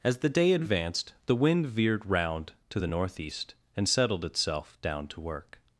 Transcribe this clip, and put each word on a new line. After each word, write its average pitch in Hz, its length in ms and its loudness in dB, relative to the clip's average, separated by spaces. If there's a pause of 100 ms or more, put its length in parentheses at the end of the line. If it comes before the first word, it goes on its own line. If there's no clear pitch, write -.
As 123 140 0
the 151 120 0
day 175 240 4
advanced, 98 600 0 (140)
the 127 80 4
wind 156 320 4
veered 110 380 2
round 82 480 0 (180)
to - 80 -2
the 90 100 0
northeast, 82 680 -4 (200)
and 101 140 0
settled 104 360 2
itself - 580 -4
down 76 260 -4
to - 120 -14
work. 80 400 -10 (200)